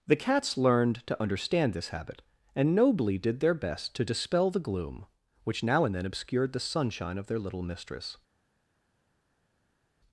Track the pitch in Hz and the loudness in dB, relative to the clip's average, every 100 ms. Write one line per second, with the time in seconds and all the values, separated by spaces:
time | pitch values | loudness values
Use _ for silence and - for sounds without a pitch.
0 | - 151 - 277 - - 127 120 120 113 | 4 2 4 0 0 2 4 6 4 0
1 | - - 107 98 - 175 139 85 - 82 | -6 -4 -2 -2 0 2 2 0 -6 -8
2 | - - _ _ _ 131 147 180 269 202 | -10 -16 _ _ _ 0 2 6 4 4
3 | 107 95 113 123 156 170 90 76 - - | 2 2 0 0 0 0 -4 -6 -8 -4
4 | 120 113 - 175 190 185 151 92 76 62 | -2 -2 0 0 2 0 -2 -4 -4 -10
5 | - _ _ _ - - 113 147 139 92 | -16 _ _ _ -6 -2 2 2 2 0
6 | 95 - - 123 131 131 - 170 123 - | -4 -6 -2 -2 0 -2 -4 -2 -2 -2
7 | 87 95 101 113 98 92 87 85 - 65 | -6 -6 -4 -4 -4 -6 -6 -8 -10 -10
8 | - - _ _ _ _ _ _ _ _ | -12 -16 _ _ _ _ _ _ _ _
9 | _ _ _ _ _ _ _ _ _ _ | _ _ _ _ _ _ _ _ _ _
10 | _ | _